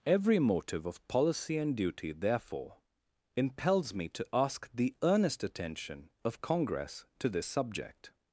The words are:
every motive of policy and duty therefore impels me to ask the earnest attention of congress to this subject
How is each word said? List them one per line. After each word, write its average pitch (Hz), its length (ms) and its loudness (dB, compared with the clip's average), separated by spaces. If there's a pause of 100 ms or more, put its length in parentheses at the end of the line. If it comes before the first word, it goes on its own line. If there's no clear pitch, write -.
every 202 340 6
motive 87 480 2
of - 200 -10
policy 156 520 0
and 151 180 -2
duty 85 340 -2
therefore 80 680 -4 (580)
impels 135 580 0
me 87 160 -4
to - 240 -6
ask 135 400 0
the 123 300 0
earnest 185 400 2
attention 78 680 -8 (160)
of 117 160 -2
congress 107 640 -2 (140)
to 135 100 0
this 87 160 -2
subject - 720 -6 (200)